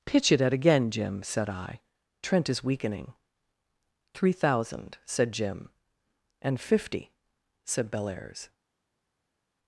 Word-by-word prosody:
"Pitch 285 -9 +5
it 150 -3 +7
at 130 0 +4
again, 135 -4 +5
Jim," 105 -3 -4
said 105 0 -2
I. 90 -3 -9 0.4
"Trent 180 -7 +1
is 130 -2 -1
weakening." 125 -7 -3 1.0
"Three 185 -1 +3
thousand," 135 -10 -1
said 120 - +1
Jim. 100 -4 -5 0.7
"And 130 -2 -2
fifty," 220 -1 -1 0.5
said 125 -4 -1
Bellairs. 105 -3 -7
120 Hz, 110 wpm, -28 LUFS, 105-140 Hz, 1.0 s, it